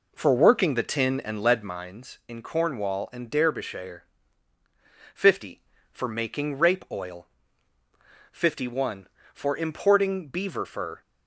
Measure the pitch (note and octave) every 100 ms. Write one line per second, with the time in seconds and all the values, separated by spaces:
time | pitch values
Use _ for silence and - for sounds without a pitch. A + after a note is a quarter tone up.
0 | _ - D#3 B2+ F3 A#3+ E3+ A#2 A2+ D3
1 | C3 C3+ - G#2+ A2 A#2+ G2+ F2 F2+ G2
2 | B2+ - - A#2 - E3 E3 B2 G2+ G2
3 | G#2 B2 A#2+ D3 D#3+ A#2+ - G2 F#2 F2
4 | _ _ _ _ _ _ _ _ _ _
5 | - - G3 F#3+ G2 - _ _ _ -
6 | B2 A2+ A2+ - D3 C#3 E3+ F#3 - G#2+
7 | F#2 F2 - _ _ _ _ _ _ _
8 | _ - _ - E3+ - B2 B2 C3 G2
9 | F#2+ _ - - C#3+ D3 D#3+ D3+ G3+ G3+
10 | G3 F#3+ D3+ E3 G3 B2 G2 G#2 E2+ D#2+
11 | _ _